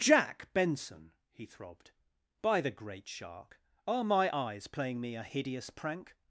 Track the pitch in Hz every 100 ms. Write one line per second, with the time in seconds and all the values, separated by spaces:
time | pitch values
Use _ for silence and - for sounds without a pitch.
0 | 240 294 120 - - 190 180 143 - 80
1 | 80 _ _ - 113 - 92 87 - _
2 | _ _ _ _ 220 196 143 98 107 95
3 | - - 90 87 - - _ _ - 247
4 | 214 196 190 143 120 104 - - 131 120
5 | 120 117 110 135 135 127 - - 156 170
6 | - _ _